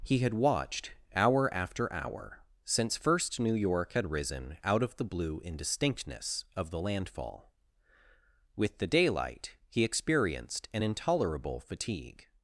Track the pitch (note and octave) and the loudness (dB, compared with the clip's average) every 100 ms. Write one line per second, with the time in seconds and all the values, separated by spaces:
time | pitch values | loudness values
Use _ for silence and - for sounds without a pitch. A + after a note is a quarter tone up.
0 | - C3 B2 G#2+ C3+ G2 C2+ - - - | 2 2 2 4 4 4 -2 -6 -10 -16
1 | - F#2+ A2 C3+ C3+ F2+ F2+ - A#2+ - | -4 4 6 6 2 0 -4 -2 -4 -2
2 | - G2+ G#2 - - _ - - A2+ - | -6 -8 -12 -16 -20 _ -2 0 0 0
3 | D3+ E3+ - - A2+ A2+ G2+ F2+ F2 A#2+ | 2 2 0 0 2 4 4 2 2 -2
4 | F2+ D2+ C#2+ C#2 B1+ D#2 G2+ G#2+ B2 - | 0 -2 -2 -6 -8 -4 2 2 2 -2
5 | G#2 F2 E2 D#2 F2 D#2 - - C#3+ - | -4 -2 -2 -4 -8 -6 -4 0 0 -2
6 | - - - - - - E2 E2 G2 G2 | -8 -8 -6 -8 -6 -6 -4 -4 -2 -2
7 | F#2 - A#1 G#1+ - _ _ _ _ - | -4 -6 -8 -10 -20 _ _ _ _ -20
8 | - _ _ _ _ - G#2+ - F2+ E3 | -20 _ _ _ _ -2 -2 0 2 4
9 | F3 D#2+ B1 A#1 - - _ - A2+ - | 4 2 -4 -8 -16 -18 _ 0 2 0
10 | - D#3 G2 C2 - - - A2 G#2+ G#2+ | 2 2 2 -2 -6 -10 -6 -2 0 0
11 | - E3+ F#2+ D2+ C#2+ B1 - F#2 - A2+ | 0 2 2 -2 -4 -6 -8 -8 -4 -6
12 | B2 - - _ | -8 -18 -20 _